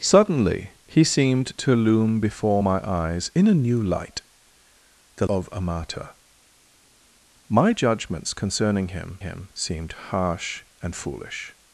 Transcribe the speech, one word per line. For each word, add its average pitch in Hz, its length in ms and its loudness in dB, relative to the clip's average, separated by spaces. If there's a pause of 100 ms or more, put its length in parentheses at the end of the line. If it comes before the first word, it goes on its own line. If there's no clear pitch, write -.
Suddenly 170 680 4 (160)
he 156 160 6
seemed 131 560 2
to 131 160 2
loom 110 440 4
before 104 440 0
my 95 260 2
eyes 85 480 -2
in 190 120 6
a 214 60 6
new 120 300 2
light - 380 -4 (920)
the 101 140 0
of 95 220 -2
a 92 100 -6
martyr. 85 540 -6 (1300)
My 139 240 4
judgments 113 640 -2
concerning 101 540 -2
him 90 320 -12
him 87 340 -12
seemed 82 420 -8
harsh - 680 -4 (180)
and 87 140 -6
foolish. - 640 -10 (180)